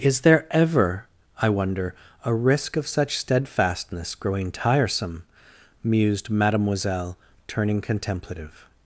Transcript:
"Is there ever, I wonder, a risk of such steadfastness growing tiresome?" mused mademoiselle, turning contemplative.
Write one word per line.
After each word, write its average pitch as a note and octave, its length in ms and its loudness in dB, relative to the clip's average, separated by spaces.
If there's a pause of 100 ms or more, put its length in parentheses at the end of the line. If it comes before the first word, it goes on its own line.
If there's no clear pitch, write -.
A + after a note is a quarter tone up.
"Is C#3 200 2
there D#3+ 280 6
ever, C#3+ 560 2 (340)
I A2+ 100 2
wonder, F#2+ 440 -2 (320)
a A#2 80 0
risk B2+ 420 0
of D3+ 120 -2
such - 320 -2
steadfastness F#2 960 -2
growing G2 360 -4
tiresome?" G#2 760 -2 (580)
mused G#2+ 480 0
mademoiselle, G2+ 880 0 (280)
turning G#2 340 0
contemplative. F2+ 880 -8 (180)